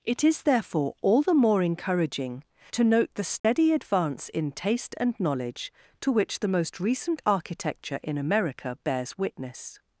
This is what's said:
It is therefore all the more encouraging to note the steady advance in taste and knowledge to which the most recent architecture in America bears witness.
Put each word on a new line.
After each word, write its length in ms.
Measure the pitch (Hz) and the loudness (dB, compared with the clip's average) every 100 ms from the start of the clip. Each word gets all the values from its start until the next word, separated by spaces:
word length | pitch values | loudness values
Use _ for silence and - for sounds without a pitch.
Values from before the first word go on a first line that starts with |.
It 200 | - 247 | -2 2
is 200 | 302 311 | 2 2
therefore 520 | - 247 - 165 143 - | 2 2 2 -2 -2 0
all 200 | 190 240 | 2 4
the 140 | 302 | 4
more 260 | 320 233 202 | 4 6 4
encouraging 800 | 175 170 - 180 156 - 127 127 - _ - | 2 0 -2 0 0 -2 -8 -8 -14 _ -10
to 120 | - | 0
note 260 | 233 226 226 | 4 4 2
the 80 | - | -4
steady 500 | 196 - 220 240 320 | -6 0 0 4 2
advance 560 | 311 - 190 160 143 - | 2 0 0 0 -4 -6
in 220 | - 151 | -4 -4
taste 440 | - 196 240 - - | -2 -2 -2 -4 -4
and 160 | 247 226 | -4 0
knowledge 520 | 170 135 123 - - _ _ _ | -2 0 -4 -8 -14 _ _ _
to 120 | - | 0
which 280 | 226 - - | 2 0 -2
the 80 | 196 | 0
most 320 | 185 165 - | 0 0 -2
recent 420 | 190 254 - 320 | -2 -2 -2 0
architecture 760 | - 190 - 175 160 - - 139 | 2 0 -2 -6 -6 -6 -8 -8
in 160 | - 147 | -4 -4
America 600 | 143 208 175 - 131 123 | 0 0 0 -4 -8 -6
bears 340 | 151 131 127 - | -4 -4 -4 -6
witness. 640 | 190 - 131 - - - _ _ | -6 -6 -12 -12 -18 -18 _ _